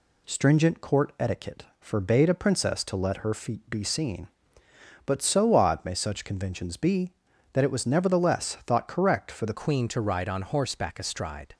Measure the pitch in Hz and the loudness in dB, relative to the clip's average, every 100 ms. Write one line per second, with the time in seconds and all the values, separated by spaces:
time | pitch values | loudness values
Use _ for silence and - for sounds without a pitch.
0 | _ _ - - 139 156 165 - - 139 | _ _ -12 2 4 6 4 0 0 2
1 | 143 - 123 95 - - - _ - 107 | 2 -2 -2 -2 -8 -14 -20 _ -4 -4
2 | 92 120 160 170 208 185 98 98 - 95 | 2 4 4 4 2 2 0 -2 -6 -2
3 | 95 98 110 107 - 104 - 110 98 - | -2 -2 -4 -4 -6 -10 -6 -6 -4 -4
4 | 151 87 87 _ _ _ _ _ - - | -4 -6 -12 _ _ _ _ _ -20 -12
5 | - 139 - 190 226 170 90 82 - 92 | -4 -2 2 2 4 6 6 2 -4 -4
6 | 107 101 - 98 95 90 90 85 160 190 | -4 -6 -6 -6 -4 -6 -8 -2 0 0
7 | 180 _ _ _ _ 135 135 127 120 156 | -4 _ _ _ _ 0 0 0 0 2
8 | 185 180 175 113 - - - 117 - - | 2 2 2 0 -4 -12 0 0 0 0
9 | 190 135 - - 110 107 - 139 117 127 | 2 0 -4 -6 -6 -4 -2 0 0 -2
10 | 104 90 92 95 92 147 131 - 87 - | -2 -2 -2 -4 -2 -2 -2 -4 -6 -6
11 | - - 80 73 - | -10 -6 -8 -8 -14